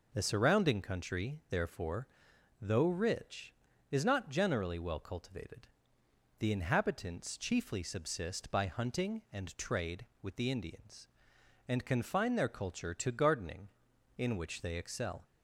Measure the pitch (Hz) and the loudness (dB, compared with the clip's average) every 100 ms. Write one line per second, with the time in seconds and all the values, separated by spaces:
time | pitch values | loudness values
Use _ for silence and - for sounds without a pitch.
0 | _ 107 - 104 127 208 165 104 - 90 | _ -2 0 4 6 6 4 2 0 -4
1 | - 92 107 151 _ 90 85 - 82 92 | -2 -2 -2 -6 _ 0 0 -2 -2 -2
2 | 135 _ - - _ _ 101 110 170 175 | -6 _ -20 -20 _ _ 2 4 4 4
3 | 226 156 - - - _ _ _ _ 139 | 2 0 -4 -14 -14 _ _ _ _ 2
4 | 185 277 185 139 202 127 90 85 85 78 | 4 2 2 2 4 4 2 0 -2 -2
5 | - 90 - 98 - - - _ _ _ | -4 -8 -6 -12 -10 -14 -18 _ _ _
6 | _ _ _ _ 110 101 85 165 220 - | _ _ _ _ 2 2 4 4 2 -2
7 | 95 87 - - - 240 - 101 87 95 | -6 -6 -8 -8 0 0 0 -4 -4 -6
8 | 80 - 85 - - 101 95 - 120 147 | -6 -4 -4 -4 0 0 0 -2 -2 0
9 | 190 220 _ 101 90 - - 107 82 90 | -2 -4 _ -8 -8 -8 -2 0 0 -6
10 | - _ 98 - 123 131 82 - - - | -12 _ -8 -2 0 0 -4 -10 -18 -20
11 | - _ - _ - _ - 123 - 123 | -20 _ -20 _ -20 _ -2 -2 2 0
12 | 117 190 233 240 127 - 95 - 85 85 | 2 2 2 2 0 0 -4 -2 -6 -2
13 | 131 117 147 147 85 - 98 _ _ _ | -2 4 4 4 -2 -10 -14 _ _ _
14 | _ - 123 101 80 - 87 85 - - | _ -2 0 0 -2 -4 -2 -2 -4 -4
15 | 113 92 - _ | -4 -4 -14 _